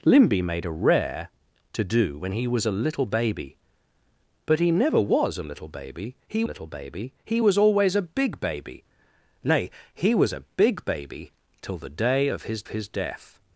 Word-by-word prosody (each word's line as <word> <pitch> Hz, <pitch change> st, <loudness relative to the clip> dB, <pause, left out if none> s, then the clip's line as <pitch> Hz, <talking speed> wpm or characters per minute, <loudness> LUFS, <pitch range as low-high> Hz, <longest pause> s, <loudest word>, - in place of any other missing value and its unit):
Limby 255 Hz, -, +8 dB
made 85 Hz, -1 st, -3 dB
a 85 Hz, -, -3 dB
rare 80 Hz, -, +1 dB, 0.4 s
to -, -, 0 dB
do 100 Hz, -7 st, +1 dB
when 95 Hz, +5 st, -5 dB
he 120 Hz, +5 st, -2 dB
was 120 Hz, -2 st, 0 dB
a 110 Hz, -, +2 dB
little 135 Hz, +8 st, -1 dB
baby. 110 Hz, -, -2 dB, 0.9 s
But 155 Hz, 0 st, +3 dB
he 170 Hz, 0 st, +4 dB
never 240 Hz, -, +4 dB
was 100 Hz, -, +2 dB
a -, -, -5 dB
little 75 Hz, +1 st, -10 dB
baby 100 Hz, +9 st, -10 dB
he 220 Hz, +1 st, -1 dB
little 155 Hz, -, -5 dB
baby 80 Hz, -, -9 dB
he 225 Hz, +1 st, 0 dB
was 205 Hz, -4 st, +4 dB
always 205 Hz, -2 st, +5 dB
a 205 Hz, -, +4 dB
big 205 Hz, +8 st, -2 dB
baby; 70 Hz, -3 st, -6 dB, 0.6 s
nay, -, -, +2 dB, 0.2 s
he -, -, +2 dB
was -, -, +3 dB
a -, -, -9 dB
big -, -, +3 dB
baby 70 Hz, -1 st, -6 dB, 0.3 s
till -, -, -6 dB
the 70 Hz, -, -11 dB
day 125 Hz, -, +2 dB
of -, -, -4 dB
his 110 Hz, -1 st, -5 dB
his 110 Hz, -1 st, -6 dB
death. -, -, -7 dB
115 Hz, 180 wpm, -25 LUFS, -, 0.9 s, Limby